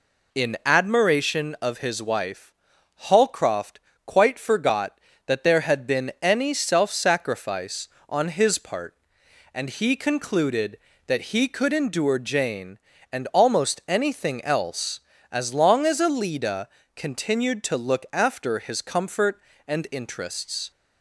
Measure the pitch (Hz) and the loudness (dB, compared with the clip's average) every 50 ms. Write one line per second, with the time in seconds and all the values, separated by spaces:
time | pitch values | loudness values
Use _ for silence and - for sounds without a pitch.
0 | _ _ _ _ _ _ _ 135 127 117 113 - _ 139 151 170 185 196 226 240 | _ _ _ _ _ _ _ -4 -2 -2 -4 -4 _ 4 4 4 4 2 2 2
1 | 220 180 151 143 143 - - 160 151 151 151 - - 123 120 - - 123 113 107 | 4 4 4 2 2 -2 -2 -2 -4 -4 -8 -4 -4 -6 -4 -4 -6 -6 -6 -4
2 | 110 107 110 107 95 95 98 - - _ _ _ _ _ _ _ _ _ _ _ | -4 -2 -2 -2 -2 -4 -8 -12 -18 _ _ _ _ _ _ _ _ _ _ _
3 | - - 190 214 269 262 - - 156 123 107 104 101 - _ - _ _ _ _ | 0 6 6 6 6 6 2 0 0 2 2 0 -4 -8 _ -20 _ _ _ _
4 | _ - - 185 208 262 254 - - - 220 196 139 135 110 104 101 95 _ _ | _ 2 4 4 4 4 2 -4 0 0 0 2 4 2 2 2 -2 -6 _ _
5 | _ _ _ _ _ - 131 131 - 170 165 160 156 165 147 139 123 117 135 131 | _ _ _ _ _ -2 -2 2 4 4 4 4 4 2 -2 -2 0 -2 -2 0
6 | 131 127 - _ - 175 208 233 269 285 285 - - - 175 170 202 202 - - | 0 -4 -8 _ 0 2 2 2 0 -4 -4 -4 -2 2 2 2 2 2 -2 0
7 | - 190 170 175 - - 123 - - 107 98 92 92 101 - - - _ _ _ | 2 2 2 2 0 -6 -6 -4 -6 -8 -6 -6 -8 -8 -10 -12 -12 _ _ _
8 | _ - - 147 151 175 156 175 220 214 190 - _ - - 90 87 85 _ _ | _ -6 -4 -4 -4 -4 2 2 2 2 2 -2 _ -8 -10 -10 -10 -10 _ _
9 | _ _ _ _ _ _ _ _ _ _ - 127 135 135 - - 214 240 269 - | _ _ _ _ _ _ _ _ _ _ -8 -8 -8 -8 -4 -2 0 0 0 0
10 | - 294 294 285 - - 220 175 151 139 120 113 107 101 104 _ _ _ _ _ | 0 -2 -2 -2 -2 0 0 2 2 2 0 -2 -2 -4 -6 _ _ _ _ _
11 | _ - 131 123 - - - 220 269 262 - - 247 285 294 311 285 226 170 170 | _ -2 -2 -2 -2 -2 0 0 0 0 0 -2 0 0 2 0 0 0 0 2
12 | 151 139 135 127 123 110 131 143 135 120 107 98 92 92 98 _ _ _ _ _ | 2 2 2 0 -2 0 0 0 0 0 -4 -6 -10 -14 -18 _ _ _ _ _
13 | - _ - 131 131 - - 175 226 262 233 175 135 - - - _ - 175 214 | -14 _ -8 -8 -6 0 4 6 6 6 6 2 2 0 -4 -8 _ -2 0 0
14 | 277 302 254 - - 160 131 120 - 143 147 113 92 85 - - - - - - | 0 0 -2 -2 -4 -4 -4 -4 -2 0 0 0 0 -2 -6 -8 -8 -8 -10 -12
15 | _ _ _ _ _ _ - 123 123 120 123 143 156 180 220 262 294 320 311 262 | _ _ _ _ _ _ -6 -6 -4 -2 2 4 6 6 6 6 4 0 0 2
16 | 339 339 285 254 214 180 156 139 120 107 98 95 101 _ _ _ _ _ _ - | 0 0 0 0 -2 -4 -4 -2 -2 -2 -4 -4 -8 _ _ _ _ _ _ -8
17 | - 151 127 - - - 214 233 247 254 254 208 - - 160 127 117 127 131 127 | -8 -8 -8 -6 -4 -2 0 0 0 -2 -2 -4 -4 -4 -4 -4 0 0 0 -2
18 | - - - 165 208 254 - - - 127 113 104 - - 117 - - - - 175 | -2 -6 -2 0 0 0 0 -4 -4 -4 -4 -2 -4 -6 -8 -8 -8 -4 -4 -4
19 | 190 190 - - 208 202 202 _ _ _ _ _ _ - 151 165 151 - - 135 | -4 -2 -2 0 0 0 0 _ _ _ _ _ _ -6 -4 -4 -4 -6 -8 -10
20 | 120 - - - 92 87 - - - - - - - - _ _ _ _ _ _ | -8 -8 -8 -8 -8 -8 -8 -10 -10 -8 -8 -10 -10 -12 _ _ _ _ _ _